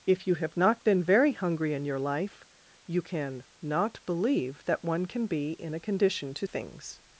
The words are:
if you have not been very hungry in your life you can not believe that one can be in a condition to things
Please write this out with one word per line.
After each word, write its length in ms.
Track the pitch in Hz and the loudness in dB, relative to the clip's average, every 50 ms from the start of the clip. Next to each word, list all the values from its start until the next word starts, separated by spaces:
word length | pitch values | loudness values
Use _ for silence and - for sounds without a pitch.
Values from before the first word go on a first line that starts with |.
| _ | _
if 220 | - 185 180 - | 2 2 2 2
you 80 | 190 175 | 0 0
have 220 | 147 160 156 - | 0 0 -4 2
not 260 | 175 180 208 233 - _ | 4 4 4 4 4 _
been 200 | 220 202 185 170 | 4 4 4 4
very 280 | 175 190 233 277 302 | 6 6 6 6 4
hungry 420 | 294 - 185 175 170 156 160 151 151 | 2 0 -2 -2 0 0 0 0 0
in 120 | 139 143 | -2 -2
your 140 | 143 139 135 | -2 -2 -2
life 460 | 135 143 143 151 190 202 - - - _ _ _ _ _ _ _ _ | -2 0 0 -2 -2 -4 -8 -16 -20 _ _ _ _ _ _ _ _
you 140 | - 170 180 | -2 -2 -2
can 420 | 170 - 180 156 143 135 131 127 - _ _ _ | -2 -2 -4 -4 -4 -4 -6 -10 -12 _ _ _
not 380 | - 147 147 160 196 226 - - _ | -6 -2 0 0 0 0 -4 -8 _
believe 580 | - 175 170 190 254 285 190 127 127 143 - - | -4 -2 0 0 2 2 0 0 -4 -8 -6 -2
that 180 | - 170 - - | -2 -2 0 0
one 220 | 165 160 170 185 | -2 0 0 -2
can 220 | 180 - 240 233 | -4 -4 -4 -2
be 240 | 208 170 151 143 151 160 | -2 -2 -2 -2 -4 -6
in 200 | - - 160 151 | -6 -8 -8 -8
a 60 | 165 | -6
condition 540 | - - 202 185 196 190 - - 147 135 139 | -4 -4 0 2 2 2 2 -2 -8 -8 -6
to 120 | - 196 | -8 -8
things 580 | 190 - 131 110 73 - 147 - - - - _ _ _ | -6 -6 -6 -8 -8 -12 -14 -16 -16 -16 -18 _ _ _